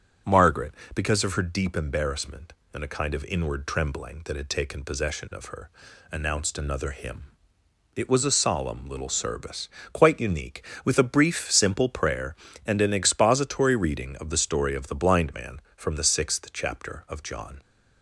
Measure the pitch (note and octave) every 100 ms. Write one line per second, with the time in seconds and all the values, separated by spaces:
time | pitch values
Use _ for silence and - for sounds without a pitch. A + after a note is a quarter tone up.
0 | _ _ - F#2+ F2 C#2 A#1+ - - -
1 | G#2 G#2+ G2+ F#2 F2+ F#2 F#2 F2 D2+ D2+
2 | D2 C#2 D2 - - - _ - D2 -
3 | D2+ D2 - F2 D#2 C#2+ C#2 - D2+ -
4 | B1+ D2+ D#2 C#2+ C#2+ - C#2 D2 C#2 C#2+
5 | D2+ - - - - - - _ - -
6 | _ D#2+ D2+ D2+ - - C#2+ C#2 C#2+ C2+
7 | B1 - C#2 _ _ _ _ _ _ -
8 | A2+ B2+ C#3 - - D#2 B1+ A#1+ C2 C2+
9 | C2+ - - A1 - - - - - -
10 | D#3+ - A2 D#2+ B1+ - - - C#3 C3
11 | B2 C#3+ D#3 - - - G2 - B2+ -
12 | D#2+ B1+ C2 - - - - G#2 G2+ G2+
13 | - - A2 C3 C#3 - C3+ A#2+ E2+ C2+
14 | B1+ - D#2 D2+ - D2 C#2+ C2+ - C#2
15 | F2 F#2 D2+ A#1+ A#1+ B1+ _ _ - D2
16 | C#2 - D#2 - - - C#2 - - -
17 | - D2 - B1 G#1 C#2+ _ _ _ _